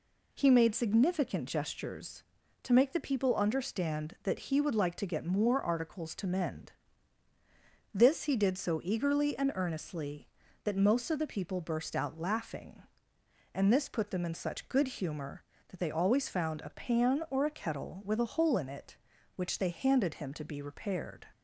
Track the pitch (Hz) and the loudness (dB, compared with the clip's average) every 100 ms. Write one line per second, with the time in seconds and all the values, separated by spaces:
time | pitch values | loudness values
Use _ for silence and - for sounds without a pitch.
0 | _ _ _ - 277 247 233 214 226 220 | _ _ _ 2 6 8 6 2 2 6
1 | 302 359 277 175 - 156 147 - 135 82 | 4 2 0 -2 -2 -2 -2 -6 -8 -8
2 | 175 - _ _ _ _ - 247 277 330 | -12 -16 _ _ _ _ 4 4 4 -2
3 | - 269 262 214 208 262 - - 170 151 | -2 0 2 2 2 0 -4 -4 -2 -2
4 | 151 - - - - 269 294 220 180 - | -4 -4 -4 -4 0 0 2 2 0 -2
5 | 180 175 165 190 226 254 - 165 160 - | -4 -4 0 2 2 2 0 -2 -4 -8
6 | 160 - 185 185 160 80 - _ _ _ | -10 -6 -2 0 -2 -4 -16 _ _ _
7 | _ _ _ _ _ _ - _ _ 190 | _ _ _ _ _ _ -20 _ _ 6
8 | 247 330 - 247 196 185 - 160 170 214 | 6 6 -2 2 2 0 -2 -2 0 0
9 | 285 285 294 277 269 190 175 156 - 170 | 2 2 0 0 -2 0 -2 -4 -6 -6
10 | 143 147 - _ _ _ - 196 196 240 | -6 -8 -14 _ _ _ -2 2 4 4
11 | - 302 - 208 180 185 165 160 - 151 | 0 -2 -2 -4 -4 -4 -2 -4 -2 -4
12 | 139 160 170 226 - - - - - _ | -4 -4 -4 -4 -4 -12 -12 -18 -20 _
13 | _ _ _ _ _ 196 196 254 - - | _ _ _ _ _ 0 4 4 2 -4
14 | - 180 175 165 156 - - 262 262 - | -2 -2 -4 -4 -6 -6 -2 0 0 -2
15 | 175 151 139 151 _ _ _ 175 160 156 | -4 -2 -6 -10 _ _ _ -6 -4 0
16 | 185 269 - 185 160 156 147 - - 233 | 2 2 0 -2 -2 -4 -8 -12 -2 2
17 | 247 277 320 269 294 294 - 151 139 170 | 2 0 -2 -2 -2 -2 -4 -4 -6 -8
18 | 202 214 240 - 330 214 135 139 - - | -4 -2 0 0 2 2 -2 -10 -14 -20
19 | _ _ _ - 180 - 180 175 262 269 | _ _ _ -6 -6 -2 -2 0 2 4
20 | 185 - 135 143 151 147 143 - 208 180 | 2 -4 -8 -8 -8 -6 -8 -8 -4 -4
21 | - 92 - _ | -4 -12 -20 _